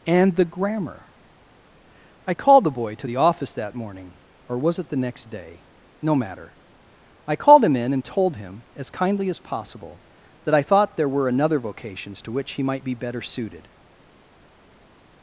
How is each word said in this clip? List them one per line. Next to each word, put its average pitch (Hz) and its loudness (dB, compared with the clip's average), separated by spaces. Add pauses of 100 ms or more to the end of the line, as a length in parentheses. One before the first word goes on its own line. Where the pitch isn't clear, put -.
And 180 4
the 180 4
grammar! 185 -6 (1160)
I 185 -2
called 269 6
the 165 2
boy 117 -6
to - -10
the 120 -6
office 147 0
that 107 -6
morning 92 -12 (340)
or 123 -2
was 165 0
it 156 -8
the 143 -2
next 123 -4
day? 87 -16 (380)
No 156 2
matter. 95 -6 (720)
I 151 0
called 294 8
him 160 4
in 120 0
and 135 -2
told 185 -2
him, 101 -14 (120)
as 139 -10
kindly 196 -2
as 175 -6
possible, 101 -12 (440)
that 151 4
I 147 6
thought 202 2
there 147 0
were 135 0
another 143 2
vocations 104 -10
to 113 -10
which 131 -6
he 139 -4
might 135 -4
be 131 -4
better 120 -8
suited. 95 -10 (1500)